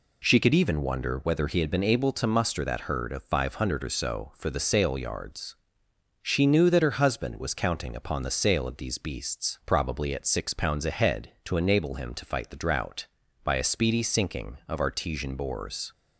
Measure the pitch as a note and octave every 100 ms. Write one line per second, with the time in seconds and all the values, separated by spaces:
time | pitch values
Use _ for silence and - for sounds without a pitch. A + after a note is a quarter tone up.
0 | _ _ - A#2+ A#2+ D#3 E3 D2+ C2+ C2
1 | B1 C2 E2 D#2+ D2+ F2+ D#2+ F2+ G2+ A#2
2 | C3+ - A2 A2+ A2 - C2 A#1+ - C2+
3 | A#1+ C2+ - D2 C2+ - G#2 C#2+ B1 -
4 | B1 G#1+ A1 - D#2+ C#2 - G#2+ F2 C2+
5 | A#1+ G#1+ G1+ - - - _ _ _ _
6 | _ _ - - C#3 D3+ F3 E3+ D#3 -
7 | C#3 - B1+ A1 C2 - F#2 E2 B1+ A#1
8 | - C#2+ C2 - G#2 E2+ B1+ C2 C2 -
9 | D#2 B1+ - - - - - E2+ C2 B1+
10 | C#2+ C#2 - - - - D#2+ D2+ D#2 -
11 | G#2+ A1 A1+ _ - F2 F2+ G2+ D2+ C2
12 | B1 A#1+ - C2 A1+ - E2 C#2+ G1+ -
13 | - _ _ _ - C2+ B1+ - A2+ A#2
14 | A2+ - F#2 C2 G#1+ B1 - D#2 C#2 -
15 | E2+ D2+ C#2 C2+ C2+ A1+ G1+ - - _
16 | _